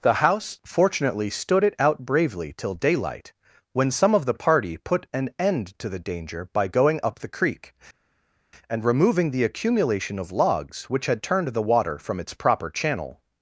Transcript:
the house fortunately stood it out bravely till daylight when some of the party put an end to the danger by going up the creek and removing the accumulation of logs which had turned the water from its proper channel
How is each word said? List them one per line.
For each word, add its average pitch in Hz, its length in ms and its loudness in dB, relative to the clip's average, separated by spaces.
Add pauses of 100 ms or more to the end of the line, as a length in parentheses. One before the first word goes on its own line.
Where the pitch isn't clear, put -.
the 117 120 4
house 185 500 0
fortunately 139 640 0
stood 185 340 0
it 208 140 0
out 147 300 2
bravely 104 500 0
till 98 160 -4
daylight 92 600 -2 (400)
when 131 180 4
some 208 240 4
of 160 100 2
the 123 80 0
party 113 440 2
put - 360 -2
an 135 240 -2
end 170 400 -2
to 110 120 -8
the 92 100 -6
danger 85 540 -8
by 101 140 2
going 143 360 2
up 110 160 -4
the - 80 -10
creek - 480 -4 (920)
and 113 160 -4
removing 160 460 2
the 127 120 0
accumulation 123 760 0
of 87 120 -8
logs 98 540 -2
which 135 220 -4
had 120 140 -2
turned 185 280 -2
the 113 120 -2
water 107 380 2
from 95 200 -4
its - 140 -10
proper 113 360 0
channel 82 520 -6 (200)